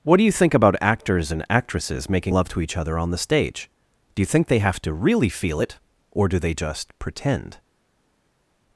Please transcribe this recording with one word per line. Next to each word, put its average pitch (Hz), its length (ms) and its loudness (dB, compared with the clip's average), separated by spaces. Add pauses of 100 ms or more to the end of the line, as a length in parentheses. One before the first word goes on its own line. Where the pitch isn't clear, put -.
"What 165 140 6
do 208 60 6
you 220 80 4
think 170 240 2
about 104 260 6
actors 92 500 0
and 80 160 -4
actresses - 600 -4
making 92 260 0
love 92 200 0
to - 100 -6
each 80 160 -6
other 80 220 -4
on 85 140 -2
the 90 60 -4
stage? - 520 -4 (440)
Do 107 60 -4
you 95 60 2
think 160 220 0
they 127 100 2
have 98 240 0
to 82 100 -6
really 127 380 0
feel 78 320 -4
it, - 180 -6 (320)
or 101 160 0
do 92 100 0
they 82 160 -2
just - 460 -8
pretend?" - 600 -6 (1160)